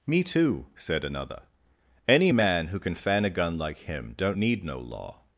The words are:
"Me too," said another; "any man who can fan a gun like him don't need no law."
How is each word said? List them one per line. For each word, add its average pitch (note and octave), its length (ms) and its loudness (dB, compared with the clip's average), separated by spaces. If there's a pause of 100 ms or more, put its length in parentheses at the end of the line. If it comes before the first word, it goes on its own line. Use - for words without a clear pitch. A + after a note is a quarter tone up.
"Me E3+ 160 2
too," D#3 420 0 (100)
said D#2 280 -4
another; C#2 380 -8 (640)
"any D#3+ 240 6
man F#2+ 400 4
who G2 100 -4
can F2+ 160 -4
fan G2+ 300 0
a G2 60 0
gun E2+ 280 -2
like D#2 200 -6
him B1+ 380 -8
don't F#2+ 220 0
need G#2+ 300 0
no C#2 140 -6
law." A1+ 460 -12 (140)